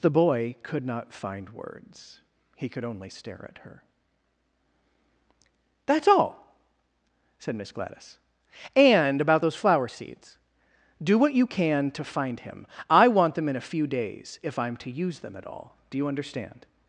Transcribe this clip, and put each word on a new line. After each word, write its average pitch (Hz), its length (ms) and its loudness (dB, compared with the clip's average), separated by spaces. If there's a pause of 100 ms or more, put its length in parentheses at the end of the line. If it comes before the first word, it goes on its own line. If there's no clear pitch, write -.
The 170 80 4
boy 135 540 2
could 143 220 -8
not 117 280 -8
find 98 360 -10
words. - 720 -18 (340)
He 131 140 -8
could 123 140 -10
only 101 260 -10
stare - 400 -16
at - 140 -20
her. - 200 -20 (2000)
"That's 302 220 2
all," - 500 2 (800)
said 135 160 -8
Miss 101 160 -10
Gladys. - 460 -14 (580)
"And 170 460 6
about 156 220 4
those 160 140 0
flower 151 340 2
seeds - 500 -18 (640)
do 196 160 4
what 285 160 4
you 247 100 4
can 147 460 0
to 151 120 -10
find 131 360 -6
him. 98 260 -16 (240)
I 180 180 8
want 190 280 4
them 156 140 -2
in 135 60 -2
a 120 60 -6
few 151 260 -4
days, 110 560 -6
if 151 160 -6
I'm 120 200 -4
to - 120 -12
use 165 300 -6
them 101 140 -14
at 95 120 -16
all. - 300 -16 (140)
Do 135 80 -4
you 143 80 -2
understand?" 139 600 -8 (220)